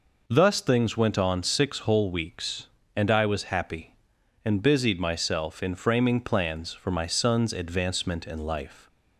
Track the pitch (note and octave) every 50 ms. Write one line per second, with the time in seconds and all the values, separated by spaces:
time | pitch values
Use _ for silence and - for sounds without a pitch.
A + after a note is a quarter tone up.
0 | _ _ _ _ _ _ A#2 C#3+ F3+ G#3 G3+ - - - B2+ A#2+ A#2 G#2+ - A2
1 | A2+ A2 G#2+ G#2 F#2 F#2 F#2 F2+ F2+ - - - C#3+ C#3 - - - A2+ A2 G#2+
2 | G#2 F#2 F2 F2 D#2+ E2+ - - - - - - - _ _ _ _ _ _ G#2+
3 | G#2 G2+ A2 G#2+ A2 G#2 G#2 G2 - - G2 F2+ E2 - - D#2+ - - _ _
4 | _ _ _ _ _ _ _ _ _ A2 G#2 G2 F#2+ C#3+ D3+ C3+ B2 A#2 G2 E2+
5 | F2+ E2 E2+ E2 - - F#2 D#2+ D#2+ D#2 - - F#2+ F#2 F2+ - - A#2 A2+ A#2+
6 | B2 B2 A#2+ A#2+ B2 - A#2+ G2+ F2 D#2+ D#2+ D#2+ E2+ - - - _ F#2+ F#2 E2+
7 | E2 E2 - - - A#2+ A#2 A#2 A#2 G#2+ - F2+ F2 E2 E2+ F#2 F2+ F#2 F#2 -
8 | - F#2 F2 D#2+ - - D#2 D#2 D#2 D#2 D#2+ D2+ C2+ - - - - _ _ _
9 | _ _ _